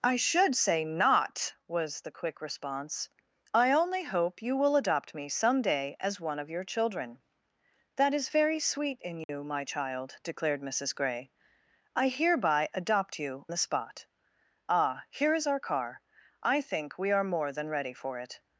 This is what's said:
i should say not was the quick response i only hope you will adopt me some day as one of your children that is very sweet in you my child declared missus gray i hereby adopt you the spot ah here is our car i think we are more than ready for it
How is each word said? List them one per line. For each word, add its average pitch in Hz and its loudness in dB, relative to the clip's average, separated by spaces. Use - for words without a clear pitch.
i 254 2
should 330 4
say 165 2
not 175 2
was 165 -4
the - -10
quick - -6
response 143 -6
i 240 6
only 359 2
hope 180 -2
you 247 -2
will 285 4
adopt 190 0
me 147 -8
some 254 2
day 147 0
as 196 -4
one 156 -4
of 147 -8
your 170 -4
children 185 -2
that 277 4
is 285 0
very 302 4
sweet 285 -2
in 170 -6
you 143 -6
my 143 -4
child 135 -4
declared 151 -2
missus 139 -4
gray 127 -2
i 269 2
hereby 240 2
adopt 196 0
you 139 -6
the 170 -4
spot - -4
ah 156 4
here 302 2
is 311 0
our 277 0
car 131 -4
i 277 2
think 151 -4
we 196 0
are 196 4
more 170 0
than 151 -4
ready 139 -2
for 131 -6
it 127 -10